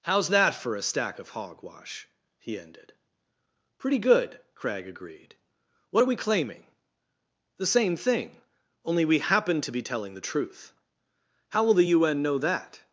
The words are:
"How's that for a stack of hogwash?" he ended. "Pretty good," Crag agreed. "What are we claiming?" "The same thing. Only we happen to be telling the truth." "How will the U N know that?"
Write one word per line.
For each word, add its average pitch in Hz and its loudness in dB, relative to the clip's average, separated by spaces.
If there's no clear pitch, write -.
"How's 180 0
that 190 4
for 117 -4
a 101 -6
stack 117 -4
of - -16
hogwash?" 87 -14
he 107 -8
ended. 82 -20
"Pretty 269 0
good," 190 2
Crag 101 -6
agreed. 82 -16
"What 226 4
are 254 4
we 254 0
claiming?" 175 -4
"The 190 -4
same 196 2
thing. 170 -2
Only 170 2
we 156 4
happen 180 0
to 131 -8
be 120 -4
telling 104 -6
the 95 -12
truth." - -6
"How 220 0
will 226 4
the 180 6
U 165 6
N 147 0
know 143 0
that?" 156 -4